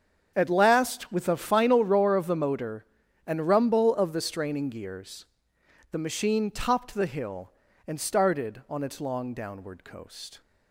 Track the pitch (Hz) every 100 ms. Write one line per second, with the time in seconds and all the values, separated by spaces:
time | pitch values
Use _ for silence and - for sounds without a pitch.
0 | _ _ _ 196 175 180 208 240 254 -
1 | - 175 180 165 - 208 240 240 202 202
2 | 202 196 170 170 143 135 117 110 _ _
3 | _ _ - 160 160 208 240 226 226 220
4 | 180 160 - 170 151 147 143 113 98 95
5 | 95 - - _ _ _ _ _ _ 160
6 | 160 - 214 220 208 - - 247 - 208
7 | 180 143 110 92 95 _ _ _ - 156
8 | - 214 190 151 113 110 - 147 139 -
9 | 139 127 123 120 104 98 95 90 - 90
10 | 82 - - - _ _ _